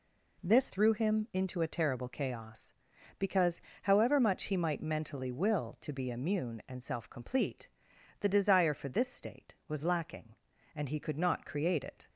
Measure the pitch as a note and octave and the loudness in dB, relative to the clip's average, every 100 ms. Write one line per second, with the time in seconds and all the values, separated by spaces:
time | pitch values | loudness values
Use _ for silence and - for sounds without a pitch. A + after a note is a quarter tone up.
0 | _ _ _ _ E3+ A#3 C4 - G#3+ G#3+ | _ _ _ _ 4 4 4 4 2 4
1 | G#3+ A3 G#3+ F#3 F#3+ F3 D#3+ - D#3 B2+ | 2 0 0 -2 -2 0 -2 0 0 0
2 | B2+ - C3+ A#2+ A2 A2+ - _ _ _ | -4 -4 -4 -4 -8 -10 -12 _ _ _
3 | - - F#3+ G3 F3 E3 - - - G3+ | -20 -6 0 4 4 2 -12 -8 2 4
4 | A#3+ C#4+ A#3 F3+ - F#3 E3 D3+ D#3 D#3 | 6 4 4 2 -2 0 0 -2 -2 -2
5 | D#3 C3+ C3 B2 G3+ G3 A2+ - - C3+ | -2 -4 -4 0 0 0 -2 -8 -8 -4
6 | B2+ A#2+ D3 G3+ B2 A2+ - B2+ - B2 | -4 -2 -2 -2 -2 -8 -10 -10 -6 -6
7 | - C3 - C4+ D#3 - - _ _ - | -6 -14 -2 0 0 -4 -20 _ _ -20
8 | - _ G3+ G3+ F#3+ F#3 E3 C#3+ C#3 C#3+ | -20 _ 2 2 4 4 4 0 -2 -2
9 | B3+ - A2 - - - - D3+ D#3 F3 | 0 -2 -6 -14 -20 -20 -6 -2 0 -2
10 | - F#2+ - - _ _ _ D3+ C#3+ D3 | -4 -12 -14 -20 _ _ _ -8 -4 -4
11 | - C#3+ F3 A#2+ - D3 D#3+ E3 - _ | -4 -2 -2 -2 -4 -2 0 -2 -4 _
12 | - | -20